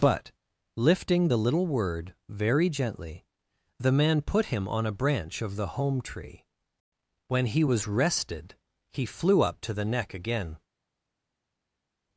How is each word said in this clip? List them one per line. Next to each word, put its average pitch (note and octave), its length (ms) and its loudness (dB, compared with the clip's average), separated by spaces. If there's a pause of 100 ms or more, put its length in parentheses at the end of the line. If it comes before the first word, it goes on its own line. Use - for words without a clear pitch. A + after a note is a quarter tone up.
But, C3 300 2 (440)
lifting F3 540 4
the B2+ 80 4
little C3 300 2
word F#2 480 -2 (160)
very A#2 400 0
gently, F2+ 560 -6 (520)
the B2+ 140 2
man D3+ 300 4
put G#3+ 240 0
him G2 200 -2
on A2 200 -2
a G#2+ 60 0
branch A2+ 500 -2
of G2+ 160 -4
the G2+ 180 -4
home C#3 240 0
tree. - 460 -12 (840)
When B2+ 180 0
he C#3 200 2
was A#2+ 240 0
rested G2+ 680 -2 (340)
he C3 180 -4
flew F3+ 360 2
up F2 200 0
to A2 120 -6
the G#2 100 -2
neck A2+ 300 -2
again. F2+ 440 -4 (1600)